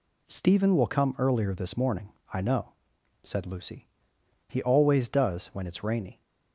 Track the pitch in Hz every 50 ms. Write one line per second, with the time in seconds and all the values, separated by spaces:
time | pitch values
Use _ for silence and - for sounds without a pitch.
0 | _ _ _ _ _ _ - - - 180 196 196 196 196 190 151 123 - - 147
1 | 139 135 127 - 131 135 127 117 107 98 95 87 95 87 - 123 127 131 104 90
2 | 101 98 _ _ _ _ - 95 95 113 131 113 - - _ _ _ _ _ _
3 | _ _ _ _ - - - 101 90 92 92 90 - - - - _ _ _ _
4 | _ _ _ _ _ _ _ _ _ _ - 131 - 127 127 143 147 143 143 139
5 | 120 - - 139 131 101 87 90 - - - 98 92 90 - - - 107 117 117
6 | 95 92 - _ _ _ _ _ _ _